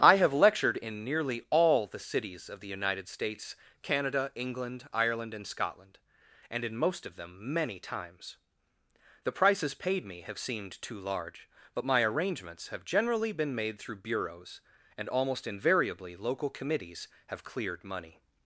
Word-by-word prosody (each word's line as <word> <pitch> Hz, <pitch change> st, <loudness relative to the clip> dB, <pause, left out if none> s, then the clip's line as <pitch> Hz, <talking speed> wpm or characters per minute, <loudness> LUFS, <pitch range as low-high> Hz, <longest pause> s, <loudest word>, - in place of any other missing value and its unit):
I -, -, +14 dB
have 185 Hz, -7 st, +5 dB
lectured 210 Hz, +9 st, +7 dB
in 110 Hz, -2 st, -7 dB
nearly 135 Hz, -2 st, -1 dB
all 160 Hz, -8 st, +7 dB
the -, -, -10 dB
cities 90 Hz, -5 st, -4 dB
of 100 Hz, -, -10 dB
the 100 Hz, +1 st, -11 dB
United 95 Hz, -1 st, -1 dB
States, 110 Hz, 0 st, -5 dB, 0.3 s
Canada, 140 Hz, -1 st, +1 dB
England, 125 Hz, +1 st, -5 dB
Ireland 115 Hz, 0 st, +1 dB
and 105 Hz, -1 st, -9 dB
Scotland, 95 Hz, 0 st, -5 dB, 0.5 s
and 120 Hz, +1 st, -2 dB
in 110 Hz, -1 st, -4 dB
most 175 Hz, +9 st, 0 dB
of -, -, -10 dB
them 95 Hz, -, -8 dB
many 160 Hz, -, 0 dB
times. 90 Hz, -1 st, -9 dB, 0.9 s
The -, -, +1 dB
prices 185 Hz, -7 st, +4 dB
paid 185 Hz, +4 st, 0 dB
me 90 Hz, -2 st, -11 dB
have 80 Hz, -, -8 dB
seemed 105 Hz, -7 st, -5 dB
too 115 Hz, -4 st, -7 dB
large, 95 Hz, -3 st, -5 dB, 0.3 s
but -, -, -2 dB
my 130 Hz, -2 st, +6 dB
arrangements 110 Hz, -, -1 dB
have -, -, -8 dB
generally 225 Hz, +3 st, +2 dB
been 155 Hz, -8 st, -1 dB
made 110 Hz, -2 st, -2 dB
through 110 Hz, +1 st, -9 dB
bureaus, 90 Hz, -5 st, -4 dB, 0.4 s
and -, -, -5 dB
almost 130 Hz, 0 st, 0 dB
invariably 95 Hz, -3 st, +2 dB
local 130 Hz, -, -2 dB
committees 135 Hz, -, -4 dB, 0.2 s
have -, -, -8 dB
cleared 90 Hz, -2 st, -5 dB
money. 90 Hz, -5 st, -8 dB
115 Hz, 160 wpm, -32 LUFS, 95-140 Hz, 0.9 s, I